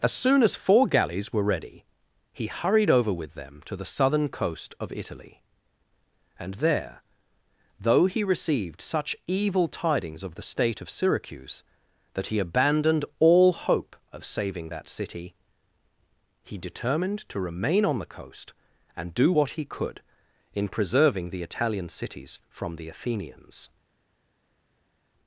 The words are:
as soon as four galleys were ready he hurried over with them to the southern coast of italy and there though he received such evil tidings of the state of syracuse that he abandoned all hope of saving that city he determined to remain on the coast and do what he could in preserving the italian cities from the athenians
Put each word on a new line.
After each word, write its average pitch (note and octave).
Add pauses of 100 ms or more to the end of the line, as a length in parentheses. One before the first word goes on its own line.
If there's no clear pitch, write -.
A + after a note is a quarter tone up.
as B2
soon C4+
as A3+
four A3
galleys G2+
were G#2
ready G2 (480)
he A2
hurried G#3+
over A#2+
with E2
them C#2+
to G#2+
the F#2
southern C#3+
coast F2+
of G#2+
italy - (960)
and F#2+
there G2+ (760)
though B2+
he G#3
received C#3
such - (120)
evil F#3
tidings F2
of F2
the -
state A#2+
of -
syracuse - (540)
that -
he G#2+
abandoned D3 (140)
all F3
hope - (160)
of -
saving F2+
that D#2+
city F2 (1080)
he G#2
determined D3+
to G2+
remain G#2
on C#3
the D#2+
coast - (420)
and E2+
do D3
what D3+
he D3+
could - (520)
in G2+
preserving G2+
the F2+
italian G2
cities - (100)
from E2+
the D#2+
athenians - (1600)